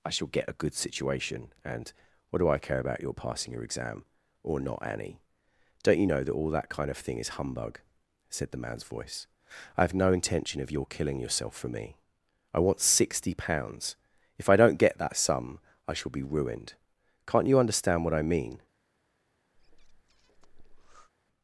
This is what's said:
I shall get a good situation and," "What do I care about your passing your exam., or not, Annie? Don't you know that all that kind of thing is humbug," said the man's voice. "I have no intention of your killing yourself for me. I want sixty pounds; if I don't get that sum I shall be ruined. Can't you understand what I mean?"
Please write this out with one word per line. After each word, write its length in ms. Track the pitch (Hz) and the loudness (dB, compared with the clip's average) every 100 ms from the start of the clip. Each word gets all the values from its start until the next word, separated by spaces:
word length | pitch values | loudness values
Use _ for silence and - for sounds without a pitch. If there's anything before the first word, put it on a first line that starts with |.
I 60 | 82 | -4
shall 180 | - 76 | -4 -2
get 220 | - - | -2 -4
a 40 | |
good 200 | - 76 | -4 -4
situation 800 | - 67 - 67 67 - - 60 _ | -4 -6 -4 -2 -2 -4 -8 -12 _
and," 300 | - 58 - _ _ _ _ | -8 -8 -8 _ _ _ _
"What 100 | 87 | 2
do 100 | 85 | 4
I 80 | 69 | 2
care 220 | - 65 | 0 -2
about 220 | 64 62 | -2 -4
your 120 | 65 | -6
passing 400 | - 60 57 - | -6 -6 -6 -8
your 100 | 60 | -8
exam., 420 | 57 - 60 50 - _ _ _ | -8 -6 -6 -8 -14 _ _ _
or 180 | - 73 | -4 -2
not, 220 | 67 50 | -2 -4
Annie? 400 | 52 53 50 - _ _ _ _ _ _ | -6 -6 -8 -12 _ _ _ _ _ _
Don't 160 | - 82 | 4 6
you 80 | |
know 180 | 98 71 | 6 4
that 120 | 67 | 0
all 160 | - 78 | 0 0
that 180 | 78 - | -2 -4
kind 200 | - 73 | -4 -4
of 80 | 69 | -4
thing 220 | - 60 | -6 -6
is 100 | 57 | -6
humbug," 500 | - 69 62 55 - _ _ _ _ _ | -6 -6 -4 -8 -10 _ _ _ _ _
said 240 | - 69 | -8 -6
the 40 | 65 | -6
man's 280 | 60 57 | -8 -10
voice. 420 | - 58 58 - - _ _ - - - | -10 -10 -10 -12 -14 _ _ -20 -6 2
"I 40 | |
have 140 | 87 | 2
no 180 | 95 95 | 4 4
intention 480 | 92 - 85 - 73 | 4 2 -2 -2 -6
of 100 | 67 | -4
your 160 | 73 67 | -4 -4
killing 320 | - 76 67 | -4 -4 -4
yourself 380 | 57 - 55 - | -4 -4 -6 -8
for 100 | 62 | -8
me. 300 | 57 53 - _ _ _ _ _ | -8 -10 -16 _ _ _ _ _
I 80 | - | 2
want 180 | 90 - | 2 2
sixty 560 | - - 113 - - | 2 4 2 0 -4
pounds; 600 | 87 - 78 55 - - - _ _ _ - | -4 -2 -2 -4 -8 -10 -10 _ _ _ -4
if 120 | - | 6
I 60 | |
don't 240 | 98 113 76 | 10 8 8
get 200 | 110 - | 4 4
that 180 | 76 - | -4 -2
sum 420 | - 69 62 76 _ _ - | 0 0 -2 -12 _ _ -8
I 60 | |
shall 180 | 73 - | -6 -6
be 100 | 67 | -6
ruined. 520 | 67 76 64 57 52 - _ _ _ _ - | -2 -2 -2 -6 -12 -20 _ _ _ _ 2
Can't 220 | 117 110 | 2 6
you 100 | 135 | 6
understand 460 | 117 - - 85 | 4 2 2 2
what 80 | 82 | 2
I 100 | 78 | 2
mean?" 380 | 78 85 60 64 _ _ _ _ _ _ _ _ _ _ - - - - _ _ _ - - - - - - - - _ _ _ | 2 0 0 -10 _ _ _ _ _ _ _ _ _ _ -20 -20 -20 -20 _ _ _ -20 -20 -20 -18 -20 -20 -20 -20 _ _ _